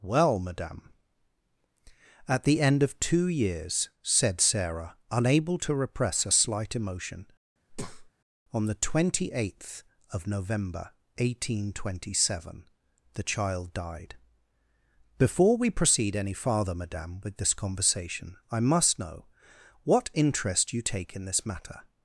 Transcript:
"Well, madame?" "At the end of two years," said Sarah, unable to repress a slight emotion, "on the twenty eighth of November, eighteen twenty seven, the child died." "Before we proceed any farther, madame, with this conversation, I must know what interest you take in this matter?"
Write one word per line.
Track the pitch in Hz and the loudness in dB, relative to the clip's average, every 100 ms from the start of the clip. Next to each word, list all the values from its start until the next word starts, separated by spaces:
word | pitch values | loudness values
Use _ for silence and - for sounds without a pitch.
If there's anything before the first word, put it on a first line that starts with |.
"Well, | 95 127 165 104 | 0 4 4 2
madame?" | 90 87 82 87 - - _ _ _ _ _ _ _ _ - - - - - | -4 -6 -10 -10 -18 -20 _ _ _ _ _ _ _ _ -20 -20 -20 -18 -4
"At | 131 | 0
the | - 156 | 4 4
end | 143 143 | 6 6
of | 139 - | 4 2
two | - 170 180 | 2 2 2
years," | 160 101 85 80 - - _ | 2 0 0 -4 -2 -4 _
said | - - 117 90 | 0 2 2 4
Sarah, | - 107 85 82 82 - _ | 2 2 -2 -4 -10 -16 _
unable | 113 120 151 160 180 | 2 4 4 2 -4
to | - | -2
repress | 143 131 - 120 - | -2 -4 -2 0 0
a | 101 | 2
slight | - - 104 110 120 | 2 2 -2 -4 -4
emotion, | 101 92 - - - _ _ _ _ - - - - _ _ _ _ | -4 -6 -10 -12 -16 _ _ _ _ -12 -10 -12 -20 _ _ _ _
"on | 113 107 | -2 -2
the | |
twenty | 104 - 156 180 - 185 | 0 0 2 2 0 -2
eighth | 131 101 _ - - _ _ _ | -2 -4 _ -16 -16 _ _ _
of | 95 92 | -6 -4
November, | 101 92 107 98 85 - _ _ - | -4 -2 -2 -4 -6 -12 _ _ -2
eighteen | 123 120 - 110 101 | -2 -2 -4 -4 -4
twenty | - 101 92 101 98 | -4 -6 -6 -6 -2
seven, | - 95 - - - _ _ _ _ | 0 -2 -8 -18 -20 _ _ _ _
the | - | -8
child | - - 98 92 87 | -6 -2 -2 -4 -6
died." | 95 85 82 87 - _ _ _ _ _ _ _ _ _ _ | -8 -10 -12 -16 -20 _ _ _ _ _ _ _ _ _ _
"Before | 131 - 190 233 | 2 6 6 6
we | 240 | 2
proceed | - - - 104 101 | 4 4 4 2 0
any | 98 | -4
farther, | 95 131 107 95 | -2 0 2 0
madame, | 87 87 87 80 90 | -2 -6 -8 -10 -10
with | 104 - | -10 -2
this | 98 | -2
conversation, | - 101 95 98 - 87 - 85 87 _ | 0 -2 0 0 0 -6 -10 -12 -18 _
I | 117 | 0
must | 120 170 - - | 2 4 2 0
know | 87 73 - _ - - - _ | -6 -10 -18 _ -20 -20 -20 _
what | - 226 - | 2 2 2
interest | 165 151 - 104 90 - | 2 2 2 -2 -2 -2
you | 117 | -2
take | - 98 87 95 | -2 -4 -6 -10
in | 95 | -4
this | - 110 | -4 -4
matter?" | 92 - - - _ | -8 -10 -18 -20 _